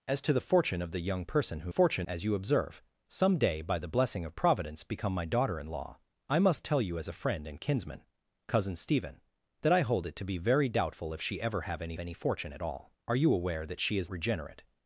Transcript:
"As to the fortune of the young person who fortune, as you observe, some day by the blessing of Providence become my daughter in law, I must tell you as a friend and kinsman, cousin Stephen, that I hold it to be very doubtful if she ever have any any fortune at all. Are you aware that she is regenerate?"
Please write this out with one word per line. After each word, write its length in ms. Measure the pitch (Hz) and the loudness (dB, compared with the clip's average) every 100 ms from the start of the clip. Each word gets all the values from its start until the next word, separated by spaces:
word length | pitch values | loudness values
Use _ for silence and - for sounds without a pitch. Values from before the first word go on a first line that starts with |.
| - | -2
"As 120 | 143 | -2
to 120 | - | 2
the 80 | 131 | 0
fortune 400 | - 180 - 87 | 4 4 4 -2
of 80 | 87 | -2
the 100 | 90 | -2
young 260 | 87 92 | -2 -2
person 340 | 87 151 - 78 | 0 0 0 -4
who 140 | 85 | -4
fortune, 400 | 127 180 - | 4 4 4
as 200 | 87 87 | -4 -2
you 100 | 101 | 0
observe, 480 | 101 98 135 80 - _ _ _ | 0 2 0 0 -10 _ _ _
some 320 | - 190 175 | 2 2 4
day 220 | 104 80 | 2 0
by 180 | 80 87 | -2 -2
the 80 | 80 | 0
blessing 380 | 117 131 95 | 2 2 0
of 100 | 80 | -4
Providence 480 | - 175 107 76 78 | 2 2 2 -2 -8
become 320 | - 101 104 | -8 -4 -2
my 100 | 92 | 0
daughter 320 | 85 117 131 82 | 0 0 0 -2
in 120 | 76 | -4
law, 300 | 78 69 - _ _ - | -6 -8 -14 _ _ -2
I 120 | 147 | 4
must 240 | 196 160 | 4 4
tell 160 | - 147 | 0 0
you 180 | 95 82 | 0 -2
as 80 | - | -4
a 60 | |
friend 340 | - 139 87 76 | -4 -2 -2 -6
and 140 | 73 | -6
kinsman, 420 | - 139 - 65 _ _ _ _ - | 0 0 -2 -10 _ _ _ _ 0
cousin 260 | 113 98 | 2 2
Stephen, 460 | 87 - 143 78 - _ _ _ _ | -2 0 0 0 -14 _ _ _ _
that 100 | 151 | 2
I 120 | 180 | 2
hold 220 | 120 107 | 4 0
it 120 | 85 - | 0 -6
to 80 | |
be 120 | 95 90 | -4 -2
very 300 | 95 139 135 | 2 2 4
doubtful 460 | 110 82 - 80 | 0 -2 -4 -8
if 80 | 80 | -6
she 200 | - 92 | -4 -4
ever 200 | 113 104 | -2 -2
have 200 | 87 80 | -4 -6
any 140 | 82 82 | -6 -6
any 140 | 87 | -8
fortune 420 | 85 - 101 80 | -4 -4 -2 -6
at 100 | 71 | -6
all. 280 | 85 65 - _ - | -6 -6 -14 _ -2
Are 100 | 127 | 2
you 160 | 156 | 4
aware 320 | 98 87 80 80 | 4 2 -2 -6
that 120 | - | -4
she 200 | - 101 | -2 -2
is 120 | 90 | -2
regenerate?" 540 | 92 95 95 71 - _ _ | -2 -2 -2 -4 -14 _ _